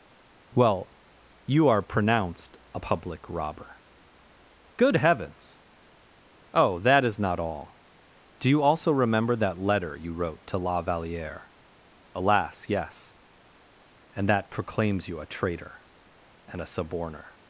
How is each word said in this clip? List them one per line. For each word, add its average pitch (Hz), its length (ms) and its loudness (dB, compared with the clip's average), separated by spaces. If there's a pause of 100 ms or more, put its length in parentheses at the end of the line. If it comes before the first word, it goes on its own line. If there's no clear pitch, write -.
(560)
"Well, 107 380 2 (540)
you 147 200 4
are 107 140 6
pronounced 104 760 0 (180)
a - 40 -6
public 85 520 -4
robber." 78 560 -8 (880)
"Good 247 220 4
heavens!" 110 640 -2 (920)
"Oh! 104 280 2
that 127 240 6
is 107 160 -2
not 90 180 0
all. 80 460 -8 (560)
Do 127 80 2
you 147 120 4
also 156 300 4
remember 117 460 2
that 95 280 -2
letter 95 300 0
you 80 180 -8
wrote 82 340 -4
to 98 120 -4
La 90 220 0
Valliere?" 82 720 -6 (600)
"Alas! 92 560 0
yes." - 460 -4 (1000)
"And 101 160 0
that 101 220 0
proclaims 101 560 -2
you 82 140 -8
a 78 60 -12
traitor - 580 -6 (640)
and 90 120 -10
a 80 60 -8
suborner." 82 680 -8 (120)